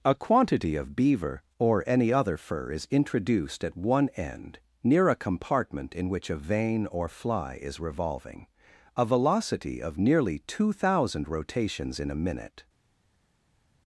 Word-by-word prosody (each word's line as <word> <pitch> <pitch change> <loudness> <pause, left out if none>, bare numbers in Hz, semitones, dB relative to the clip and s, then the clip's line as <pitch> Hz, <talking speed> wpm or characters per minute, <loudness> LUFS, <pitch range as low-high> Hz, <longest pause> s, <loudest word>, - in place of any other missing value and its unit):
A 135 - +5
quantity 165 - +3
of 70 -1 -6
beaver 130 - +2 0.2
or 115 -3 +4
any 125 -2 +4
other 135 +1 +3
fur - - -7
is 80 - -6
introduced 125 - +1
at - - -5
one 130 +9 +3
end 75 -8 -9 0.3
near 180 +2 +6
a - - +4
compartment 70 -7 -3
in 90 +1 -4
which 95 -2 -4
a 80 - -3
vane 105 +7 -1
or 85 -2 -4
fly 80 - -4
is 70 0 -9
revolving 80 -4 -6 0.5
a 120 - +4
velocity 130 - +1
of - - -8
nearly 75 -3 +3
two 215 -1 +1
thousand 185 - +1
rotations 70 -4 -4
in 70 0 -4
a 70 - -6
minute. 85 +3 -6
100 Hz, 145 wpm, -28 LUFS, -, 0.5 s, near